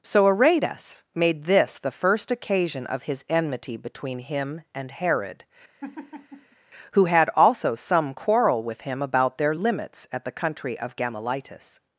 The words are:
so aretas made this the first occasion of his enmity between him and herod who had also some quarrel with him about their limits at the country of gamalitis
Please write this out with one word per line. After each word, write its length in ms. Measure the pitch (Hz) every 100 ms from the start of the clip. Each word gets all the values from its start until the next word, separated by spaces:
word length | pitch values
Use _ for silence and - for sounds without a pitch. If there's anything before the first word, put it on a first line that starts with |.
so 220 | - 208
aretas 760 | 196 196 277 339 165 147 - - _
made 300 | 165 170 160
this 340 | 151 190 127 -
the 140 | 135
first 400 | - 180 214 -
occasion 560 | 240 - 190 175 139 127
of 160 | 131
his 200 | - 135 -
enmity 480 | 165 160 127 - 113
between 420 | - - 135 123
him 420 | 127 143 139 160 _
and 160 | 135 131
herod 560 | - 180 135 98 90 - _ - _ 277 - - 285 _ - _ _ _ - -
who 120 | 202
had 240 | 175 170 160
also 400 | - 190 254 143
some 380 | 117 - 175 147
quarrel 480 | 139 - 220 220 120
with 200 | 117 113
him 200 | 143 131
about 360 | 139 131 131 -
their 180 | 147
limits 540 | 156 220 175 98 - -
at 140 | 127
the 60 | -
country 480 | - 160 147 135 113
of 160 | 123
gamalitis 840 | - 123 110 113 135 - 95 - - _